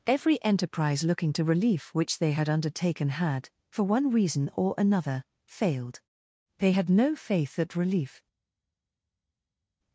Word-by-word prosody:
Every 285 +3 +2
enterprise 165 -7 0
looking 170 -1 0
to 165 - 0
relief 170 +3 +1
which 165 0 0
they 165 -4 +1
had 155 +1 -1
undertaken 155 0 -1
had, 140 -2 -3 0.2
for 215 - -1
one 230 +8 +2
reason 170 - +1
or 190 +1 0
another, 180 -10 +1 0.2
failed. 130 - -4 0.6
They 190 -1 +3
had 190 -1 +2
no 245 +12 +4
faith 175 - -3
that 165 +1 -3
relief 175 -6 -2
175 Hz, 135 wpm, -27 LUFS, 150-200 Hz, 0.6 s, no